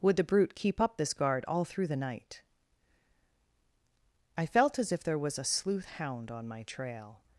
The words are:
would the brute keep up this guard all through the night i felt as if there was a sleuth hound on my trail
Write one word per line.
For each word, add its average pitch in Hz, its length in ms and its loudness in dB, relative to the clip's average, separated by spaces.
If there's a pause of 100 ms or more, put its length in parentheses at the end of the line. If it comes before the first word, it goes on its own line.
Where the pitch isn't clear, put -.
would 190 140 6
the 180 80 4
brute 190 320 4
keep 202 260 0
up 226 160 0
this 151 180 -2
guard 135 360 0
all 170 160 0
through 185 240 -4
the 147 80 -2
night 131 440 -8 (2000)
i 165 80 0
felt 254 320 6
as 208 160 0
if 170 100 -2
there 160 140 0
was 143 220 -2
a 139 60 -6
sleuth 190 420 -2
hound 120 460 -8
on 113 180 -8
my 113 140 -10
trail 110 580 -10 (180)